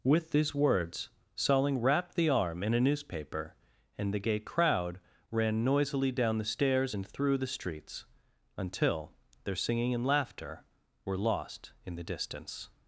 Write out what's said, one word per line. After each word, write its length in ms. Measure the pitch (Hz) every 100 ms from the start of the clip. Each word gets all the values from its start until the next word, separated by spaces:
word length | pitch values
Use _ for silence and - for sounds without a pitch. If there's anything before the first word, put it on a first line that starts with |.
With 280 | 127 160 165
these 240 | 147 147
words 540 | 143 143 98 85 - - _ _
Solling 420 | - - 135 143 131
wrapped 340 | 120 151 -
the 140 | - 160
arm 340 | 127 87 85
in 100 | 104
a 60 | 120
newspaper, 760 | 131 147 - 82 76 78 78 - _ _ _ -
and 160 | 101
the 60 | 101
gay 200 | 110 107
crowd 600 | 107 - 170 107 87 87 _ _ _
ran 320 | 113 110 110
noisily 480 | 120 143 143 139 135
down 260 | 127 117 110
the 80 |
stairs 500 | 107 - 139 131 131
and 140 | 104 95
through 300 | - 139 135
the 100 | 127
streets, 580 | - 90 78 - - - - _ _ _ -
until 560 | 92 - 143 82 76 - _ _
their 100 | -
singing 380 | 92 - 117 120
and 120 | 120
laughter 600 | 127 147 131 - 73 78 _ _ _ _
were 120 | - 95
lost 560 | 110 90 73 - - -
in 100 | -
the 80 | 87
distance. 680 | 85 85 - 73 76 - - _